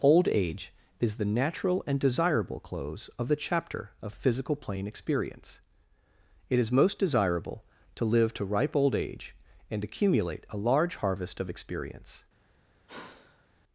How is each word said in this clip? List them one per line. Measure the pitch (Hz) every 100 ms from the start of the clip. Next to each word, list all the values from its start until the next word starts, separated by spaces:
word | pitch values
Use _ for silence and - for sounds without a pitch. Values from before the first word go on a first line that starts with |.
Old | 135 165 170
age | 104 90 80 - - _ _
is | 113 107
the | 104
natural | 113 143 - 185 180
and | - 139
desirable | 139 127 170 139 95 64
close | - 85 71 95 - -
of | 123
the |
chapter | 147 - 170 - - - -
of | 104
physical | - 127 120 139 151
plane | - 98 101
experience. | - - 139 78 - - - _ _ _ _ _ _ _ - _
It | 123
is | 113
most | 127 180 -
desirable | 180 127 95 87 - - _ _ - -
to | 113
live | 117 113
to | - 98
ripe | 101 147 147
old | 139
age | 104 76 - - - - - -
and | 110
accumulate | 104 - 202 135 87 78 -
a | 104
large | 107 139 170 -
harvest | 98 95 90 -
of | 92
experience. | 85 - 87 71 - - - _ _ _ _ _ _ _ - - - - _ _ _ _